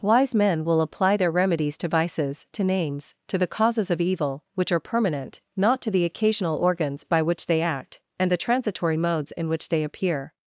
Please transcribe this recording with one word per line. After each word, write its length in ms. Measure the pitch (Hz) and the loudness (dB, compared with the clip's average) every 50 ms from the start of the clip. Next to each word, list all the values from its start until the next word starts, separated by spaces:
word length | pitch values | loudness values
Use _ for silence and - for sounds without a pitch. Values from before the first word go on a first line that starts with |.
Wise 320 | 208 196 220 254 277 262 - | 2 4 4 4 4 2 2
men 320 | 214 202 208 170 160 156 | 2 4 4 2 0 2
will 160 | 165 165 160 | 2 2 2
apply 340 | 160 151 - - 190 190 202 | 2 0 0 0 2 2 4
their 140 | 202 185 170 | 4 2 2
remedies 480 | 160 175 185 196 175 156 156 147 147 | 2 2 2 2 2 0 0 -2 -2
to 100 | - - | -4 -4
vices, 600 | 160 175 160 165 170 - - 147 139 143 - - _ - | 0 0 0 0 0 -2 -2 -2 -2 -2 -8 -12 _ -4
to 100 | - 190 | -2 0
names, 500 | 185 190 190 170 147 143 143 - - - _ _ | 2 2 0 0 -2 -4 -6 -10 -12 -18 _ _
to 100 | - - | -4 -2
the 80 | 180 180 | -2 -2
causes 460 | 175 - - 220 233 226 226 196 - | -2 0 0 0 2 2 0 0 0
of 100 | 175 160 | 0 0
evil, 420 | 170 185 185 165 156 139 135 143 _ _ _ | 0 0 0 0 -2 -4 -4 -8 _ _ _
which 160 | - 180 - | -2 0 0
are 80 | 180 165 | 0 -2
permanent, 640 | _ - - 233 226 180 151 139 131 - - - _ _ _ | _ -2 -2 0 0 0 0 -2 -6 -8 -12 -16 _ _ _
not 240 | 190 190 220 254 262 - | 0 2 2 2 2 -2
to 80 | 226 | 0
the 140 | 185 185 170 | 0 0 0
occasional 520 | 170 - - 220 214 214 - 190 165 160 | 0 -2 0 0 0 2 0 -2 -2 0
organs 460 | - 175 180 175 - 160 143 139 143 - | 2 2 0 2 0 -2 -2 -2 -6 -4
by 180 | _ 170 160 | _ 0 2
which 240 | 160 165 175 - - | 2 2 0 -2 0
they 160 | - 165 160 | 0 0 0
act, 400 | 165 170 147 135 185 _ - - _ _ _ - | 0 -2 -4 -6 -8 _ -18 -20 _ _ _ -2
and 120 | 185 180 | 0 0
the 60 | 180 | 0
transitory 600 | 175 - - 240 262 240 208 185 - 175 165 160 | 0 0 0 0 0 0 -4 -4 0 0 0 0
modes 360 | 160 170 170 170 156 143 - | 2 0 0 0 -2 -2 -6
in 180 | - - 165 160 | -6 -6 -2 -2
which 180 | 160 160 - | -2 -4 -2
they 160 | - 170 156 151 | -2 0 0 0
appear. 480 | 147 - - 190 180 160 139 135 151 _ _ _ _ | -2 -4 -2 -2 -2 -2 -2 -6 -10 _ _ _ _